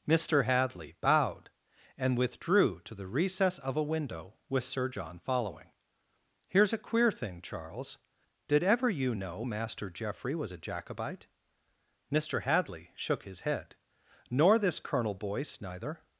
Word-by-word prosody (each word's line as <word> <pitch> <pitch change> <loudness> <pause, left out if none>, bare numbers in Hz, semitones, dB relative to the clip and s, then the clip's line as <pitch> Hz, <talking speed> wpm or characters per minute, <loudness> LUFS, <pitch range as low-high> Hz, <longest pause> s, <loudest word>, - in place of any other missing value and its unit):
Mister 160 -2 +6
Hadley 125 - 0
bowed, - - +3 0.4
and 130 -1 +1
withdrew 125 - +3
to 110 - -11
the 100 -1 -9
recess 185 - +2
of 135 +1 -4
a 155 - +3
window 140 - -4
with 135 -2 +1
Sir 130 +1 -1
John 90 -9 -8
following. 120 -1 -3 0.7
"Here's 205 +3 +5
a 225 - -4
queer 235 0 +4
thing, 100 - -7
Charles. 85 - -8 0.5
Did 150 +3 +4
ever 235 +6 +4
you 135 - 0
know 95 0 -5
Master 110 -3 -4
Geoffrey 110 - -4
was 150 - -4
a 90 - -9
Jacobite?" 80 - -7 0.9
Mister 155 +1 +2
Hadley - - 0
shook - - -1
his 95 -2 -10
head. - - -3 0.5
"Nor 175 - +6
this 185 -6 +2
Colonel 110 -5 -1
Boyce 105 +9 -4
neither?" 100 - -7
130 Hz, 145 wpm, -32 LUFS, 100-160 Hz, 0.9 s, Mister